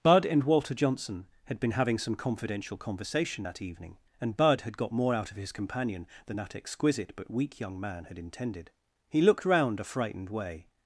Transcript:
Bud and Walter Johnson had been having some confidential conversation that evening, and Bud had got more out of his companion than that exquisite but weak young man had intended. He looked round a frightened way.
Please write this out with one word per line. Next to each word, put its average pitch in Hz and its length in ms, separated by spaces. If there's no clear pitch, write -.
Bud 175 220
and 147 180
Walter 147 300
Johnson 120 540
had 120 140
been 120 120
having 120 280
some 110 160
confidential 104 600
conversation 107 680
that 90 200
evening, 87 360
and 113 160
Bud 151 240
had 110 160
got 113 160
more 123 200
out 107 160
of 101 60
his 98 160
companion 104 560
than 143 120
that 107 200
exquisite - 600
but - 160
weak 135 280
young 95 220
man 92 240
had 87 140
intended. 85 500
He 156 140
looked 196 200
round 147 360
a 104 40
frightened 98 460
way. 92 380